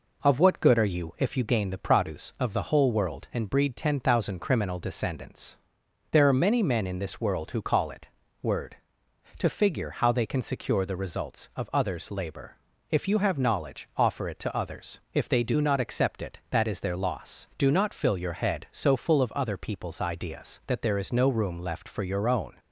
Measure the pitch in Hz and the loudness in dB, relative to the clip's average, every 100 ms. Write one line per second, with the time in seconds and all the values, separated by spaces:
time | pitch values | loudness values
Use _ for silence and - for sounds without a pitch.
0 | _ _ 139 131 185 - 147 117 107 87 | _ _ 2 6 4 6 6 6 4 0
1 | 82 - 127 131 113 117 98 92 - 120 | -4 -2 -2 -2 0 0 0 -4 2 4
2 | 85 76 - - 123 104 - 151 135 107 | 4 -6 -12 -4 -4 -2 0 2 4 2
3 | 90 69 - 120 107 139 143 - 151 143 | -2 -4 -6 -4 0 2 0 0 -2 0
4 | 135 120 104 92 - 123 95 90 92 - | 2 2 0 -6 0 2 2 -2 -4 -4
5 | 104 - 85 - - - _ _ _ _ | -4 -4 -12 -12 -14 -14 _ _ _ _
6 | _ 156 143 131 180 247 175 120 95 92 | _ 6 6 6 2 2 2 2 0 -2
7 | 98 - 110 90 78 117 - 104 78 - | -4 -2 -2 -2 -2 -4 0 0 0 -8
8 | - _ _ _ 117 92 69 - _ _ | -18 _ _ _ -2 -2 -2 -14 _ _
9 | _ _ _ - 165 - 208 131 76 - | _ _ _ -2 -2 2 0 0 -6 2
10 | 120 117 113 135 - - - 107 95 92 | 2 2 0 -2 -2 -6 0 0 0 -2
11 | 95 95 71 - - - 113 143 110 87 | -4 -4 -6 -8 -12 -10 -4 -2 -2 -4
12 | - 98 85 - 113 _ _ _ _ 151 | -6 -6 -6 -8 -16 _ _ _ _ -2
13 | - 208 202 151 127 98 76 - - - | 0 0 0 2 0 0 -2 -12 -10 0
14 | 117 - 92 78 - 123 95 87 - - | 0 2 -6 -4 -4 -4 -4 -8 -12 -14
15 | _ - - 123 117 151 147 135 120 - | _ -4 0 0 2 0 2 0 -2 0
16 | 131 - 80 - _ 120 110 101 95 87 | -2 -2 -10 -10 _ 0 0 -2 -4 -2
17 | 95 73 - - - - 139 160 208 - | -2 -4 -10 -12 -14 0 2 2 0 0
18 | 127 95 87 85 107 78 - - 147 135 | 0 0 -2 -2 -2 -2 -8 -2 0 2
19 | - 151 123 147 117 98 - 101 87 - | 2 2 2 -2 -4 -4 -6 -6 -6 -4
20 | 90 85 85 78 - - - 123 113 101 | -4 -4 -6 -8 -12 -14 -4 -2 0 0
21 | 98 120 135 113 98 85 87 80 - - | 0 2 2 2 -2 -2 -4 -6 -6 -6
22 | 92 98 110 120 76 - _ | -2 0 2 0 -2 -12 _